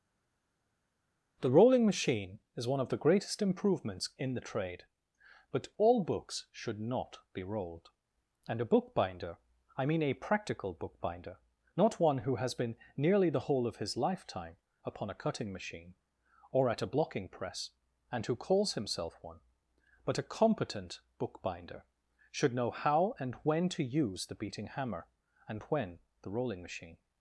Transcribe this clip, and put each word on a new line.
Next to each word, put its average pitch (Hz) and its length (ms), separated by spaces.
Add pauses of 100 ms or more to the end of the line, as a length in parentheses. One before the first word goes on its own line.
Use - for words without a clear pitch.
(1400)
The 131 100
rolling 233 340
machine 104 560 (160)
is 117 100
one 135 140
of 120 80
the 120 80
greatest - 440
improvements 180 760
in 131 180
the 117 60
trade, 92 460 (680)
but - 240
all 226 260
books - 480
should 107 300
not 113 400 (120)
be 92 120
rolled, 90 460 (580)
and 117 120
a 117 40
bookbinder, 92 720 (400)
I 135 80
mean 160 180
a 135 120
practical 127 580
bookbinder, 90 640 (380)
not 208 240
one 147 180
who 131 160
has 120 200
been 117 200 (220)
nearly 180 320
the 135 180
whole 131 200
of 107 100
his 107 180
lifetime 107 640 (260)
upon - 260
a 92 60
cutting 117 380
machine, 90 420 (560)
or 131 180
at 107 120
a 113 60
blocking 123 420
press, - 420 (400)
and 117 160
who 127 80
calls 196 380
himself 92 480
one, 82 180 (680)
but - 140
a - 40
competent - 760 (200)
bookbinder, - 680 (480)
should 123 220
know 123 140
how 160 480
and 127 180 (100)
when 165 240
to 170 140
use 123 440
the - 80
beating 104 320
hammer 123 400 (400)
and 110 180
when 98 340 (240)
the - 80
rolling 107 320
machine. 85 340 (240)